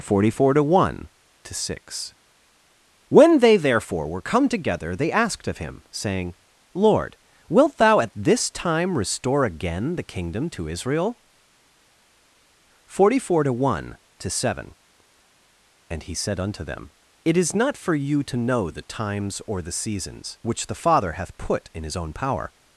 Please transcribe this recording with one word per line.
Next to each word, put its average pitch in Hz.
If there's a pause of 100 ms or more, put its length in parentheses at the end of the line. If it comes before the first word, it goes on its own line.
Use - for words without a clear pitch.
Forty 104
four 135
to 147
one 143 (340)
to -
six - (920)
When 302
they 233
therefore 113
were 87
come 262
together, 92
they 143
asked 214
of 92
him, -
saying, 92 (360)
Lord, 170 (340)
wilt 262
thou 220
at 113
this 143
time 170
restore 131
again 92
the -
kingdom 95
to 80
Israel? 151 (1700)
Forty 214
four 165
to 139
one 104 (220)
to 95
seven 82 (1120)
And 80
he 85
said 98
unto 95
them, 57 (320)
It 165
is 175
not 247
for 175
you 143
to -
know 117
the 73
times 101
or 95
the 80
seasons, 90
which -
the -
Father 123
hath 87
put -
in 80
his 78
own 80
power. 120 (240)